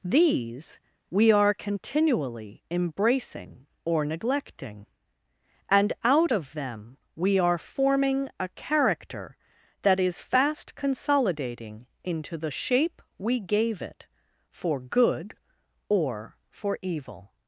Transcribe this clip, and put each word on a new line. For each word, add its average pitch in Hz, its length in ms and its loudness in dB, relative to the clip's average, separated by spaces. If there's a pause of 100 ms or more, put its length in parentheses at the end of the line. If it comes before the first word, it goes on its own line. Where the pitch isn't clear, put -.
These 175 760 0 (300)
we 220 220 4
are 208 220 4
continually 156 1160 -2
embracing 175 960 -2 (180)
or 165 200 2
neglecting, 156 840 -6 (840)
and 202 240 4 (100)
out 294 300 4
of 170 220 -2
them 123 440 -8 (200)
we 190 220 2
are 175 200 2
forming 269 680 0 (100)
a 185 100 -4
character 208 880 -2 (460)
that 190 160 4
is 185 220 0
fast - 540 -2
consolidating 143 1120 -2 (180)
into 165 320 -4
the 156 140 -4
shape - 520 0 (140)
we 233 240 -2
gave 208 420 -2
it - 240 -12 (440)
for 156 280 -2
good 170 560 0 (540)
or 131 480 0 (120)
for - 320 -6
evil. 135 520 -8 (140)